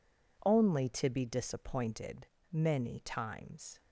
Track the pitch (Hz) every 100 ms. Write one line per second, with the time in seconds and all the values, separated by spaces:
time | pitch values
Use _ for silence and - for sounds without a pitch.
0 | _ _ _ _ - 220 214 147 131 -
1 | 139 131 120 127 - - - 135 117 110
2 | - - - _ _ 160 160 143 120 -
3 | - - 110 - - 156 - - _